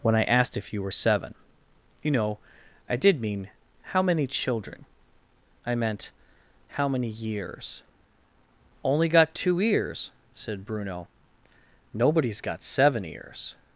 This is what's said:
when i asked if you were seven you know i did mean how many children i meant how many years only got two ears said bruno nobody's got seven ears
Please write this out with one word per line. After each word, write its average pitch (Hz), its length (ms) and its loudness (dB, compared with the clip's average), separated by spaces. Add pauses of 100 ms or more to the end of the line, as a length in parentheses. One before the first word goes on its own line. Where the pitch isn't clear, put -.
when 113 140 4
i 110 80 4
asked 123 340 2
if - 160 -8
you 104 80 -4
were 95 100 -2
seven 95 460 0 (680)
you 156 80 0
know 107 280 0 (500)
i - 60 2
did 147 260 4
mean 101 280 -4 (420)
how 185 100 2
many 170 260 2
children - 580 -4 (800)
i 120 100 -2
meant 110 360 -2 (580)
how 143 180 -2
many 127 220 -2
years 110 720 -6 (1000)
only 151 260 2
got 160 260 6
two 180 240 0
ears 151 520 0 (220)
said 98 320 -8
bruno 98 440 -6 (840)
nobody's 127 480 2
got 87 220 -6
seven 135 400 2
ears - 520 -12 (220)